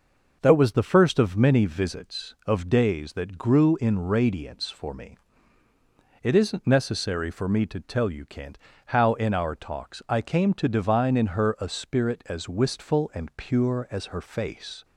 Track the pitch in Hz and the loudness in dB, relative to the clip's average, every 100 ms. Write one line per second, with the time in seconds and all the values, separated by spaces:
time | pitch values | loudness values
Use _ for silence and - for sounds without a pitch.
0 | _ _ _ _ 131 156 131 - - 185 | _ _ _ _ 4 6 4 2 4 4
1 | 180 - 107 95 131 131 101 80 92 - | 4 2 0 4 4 6 2 0 -2 -4
2 | - - - _ - 107 87 123 117 80 | -14 -16 -16 _ -2 -2 2 2 2 -2
3 | 76 - 90 90 117 139 156 160 117 101 | -6 -8 -8 -6 2 4 4 2 0 0
4 | 87 110 120 92 71 - - - - 95 | 0 2 2 -2 -10 -12 -12 -10 -10 -10
5 | - - _ _ _ _ _ _ _ _ | -16 -20 _ _ _ _ _ _ _ _
6 | _ _ 117 180 214 190 - 135 - 107 | _ _ 2 2 2 -2 2 2 2 -6
7 | - 85 82 - 92 107 104 92 - 123 | -4 -4 -4 -4 -2 0 0 -6 -6 -4
8 | 110 73 73 - 71 - _ _ - 123 | -4 -4 -14 -14 -16 -16 _ _ -2 2
9 | 117 113 110 95 82 80 - 71 - - | 2 2 0 0 -2 -6 -10 -12 -12 -18
10 | - 117 - 165 196 - 139 110 98 113 | -4 -4 -2 0 0 0 0 0 2 0
11 | 131 127 110 85 107 - 98 - - 131 | 2 0 0 0 -2 -2 -8 -10 -4 -2
12 | 117 117 - 85 - 90 131 - - 151 | -2 -4 -8 -10 -6 -2 -2 -2 -2 -2
13 | 156 - 80 - - 123 123 123 120 101 | -2 -8 -10 -12 -2 0 0 -2 -6 -8
14 | - 90 - - 92 - - - _ | -8 -12 -8 -6 -6 -8 -16 -18 _